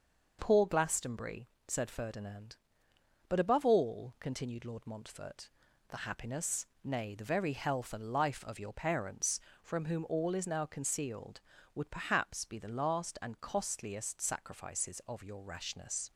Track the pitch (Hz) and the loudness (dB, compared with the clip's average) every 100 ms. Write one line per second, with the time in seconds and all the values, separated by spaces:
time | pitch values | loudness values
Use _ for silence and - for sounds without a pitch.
0 | _ _ _ - - 208 196 160 160 - | _ _ _ -6 8 10 10 4 4 2
1 | 127 117 113 113 123 _ - - 120 - | 0 -4 -6 -8 -12 _ -4 0 0 -2
2 | 113 110 101 104 107 - _ _ _ _ | -6 -4 -8 -8 -12 -18 _ _ _ _
3 | _ _ _ 180 180 269 277 214 120 107 | _ _ _ 2 6 6 8 8 8 -2
4 | 117 - 147 127 123 120 120 113 - 107 | -10 -6 -4 -2 -4 -4 -6 -8 -8 -8
5 | 110 - - - - _ _ _ _ - | -10 -10 -12 -12 -18 _ _ _ _ -6
6 | 113 101 117 135 170 - - _ - 127 | -4 -6 -4 -2 -2 -2 -4 _ -2 -2
7 | 107 104 107 175 180 131 151 135 120 107 | -2 -6 0 2 2 0 0 0 -2 -8
8 | 110 131 151 - 110 113 104 - 160 160 | 0 2 2 0 -8 -8 -8 -2 0 0
9 | 95 101 - - - - - 165 156 165 | -2 -2 -2 -2 -6 -20 -4 -2 0 -2
10 | 160 160 170 185 180 160 151 - 139 - | 0 0 2 0 0 -2 -2 -4 -2 0
11 | 139 107 - - - - - - 147 170 | -2 -4 -10 -14 -20 -20 -12 -6 -6 -4
12 | - 185 - - - 113 101 120 151 165 | 2 2 2 -6 -8 -8 -6 -2 0 0
13 | 170 - 120 110 - 202 - - 107 101 | -2 -8 -10 -8 -2 -2 0 -4 -4 -4
14 | - - - - - - - - - 90 | -6 -4 -4 -4 -8 -10 -8 -4 -4 -6
15 | - 113 98 101 98 87 - 92 90 - | -10 -10 -8 -10 -8 -8 -8 -8 -6 -6
16 | - | -6